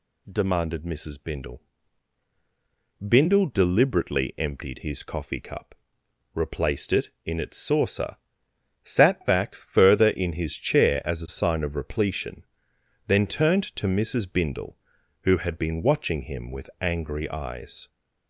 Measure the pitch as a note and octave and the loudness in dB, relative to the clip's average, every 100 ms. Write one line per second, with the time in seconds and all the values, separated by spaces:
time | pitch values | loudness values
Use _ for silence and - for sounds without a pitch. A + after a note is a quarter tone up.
0 | _ _ - G2 F#2+ F2+ E2+ D#2+ E2 D#2 | _ _ -6 -2 0 0 0 -4 -6 -6
1 | D#2 C#2+ - D2 B1+ B1 _ _ _ _ | -8 -10 -8 -8 -8 -14 _ _ _ _
2 | _ _ _ _ _ _ _ _ _ _ | _ _ _ _ _ _ _ _ _ _
3 | G#2 A#2+ E3 G3 F3 - F2+ F#2 C3 F#2 | 2 4 6 2 2 2 2 4 2 0
4 | - C#2 C2 - D#2 C#2+ D2 B1 D#2 C#2 | 0 -2 -2 -4 -6 -6 -10 -8 -8 -8
5 | - D#2 C#2+ C2+ - - _ - _ _ | -6 -8 -6 -10 -8 -12 _ -20 _ _
6 | _ _ _ - D#2+ - D#2 C#2+ - F#2+ | _ _ _ -4 -4 0 -2 -2 0 0
7 | - _ - E2 - - - D3+ B2 - | 0 _ -6 -4 -6 -8 -2 0 0 -4
8 | - - _ _ _ _ _ _ - - | -8 -8 _ _ _ _ _ _ -4 4
9 | D3+ G3 - F#2 G#2 - - - F#2+ G#2 | 4 4 0 0 0 -8 0 6 8 8
10 | A2 - F2+ D#2+ E2 - - D3+ F#2+ C#2+ | 4 4 -2 -2 -4 -4 0 2 4 2
11 | - E2+ E2 - F2+ D#2+ D2+ D2 - - | -2 -4 -6 -2 0 0 -2 -4 -4 -2
12 | G2+ - - D#2 _ _ _ _ _ _ | 0 -2 -8 -12 _ _ _ _ _ _
13 | - G#2 G2+ - D#3 F#3+ - - G2 F#2+ | 2 2 2 2 2 2 -2 -4 0 0
14 | A2 B2 G2 F2+ D#2 C2+ G1+ - _ _ | 0 -2 -2 0 0 -4 -10 -14 _ _
15 | _ _ F#2+ F#2 F2 D#2+ D#2+ D#2+ G#2 D3+ | _ _ 2 2 0 -2 -4 0 0 0
16 | - D#2 C2 C2+ A#1+ C2+ - _ F2+ E2+ | -2 -4 -4 -10 -8 -10 -12 _ -4 -2
17 | D#2 D2+ D#2 D#2 C2+ B1 - - - _ | -4 -4 -4 -6 -8 -10 -12 -14 -16 _
18 | _ _ | _ _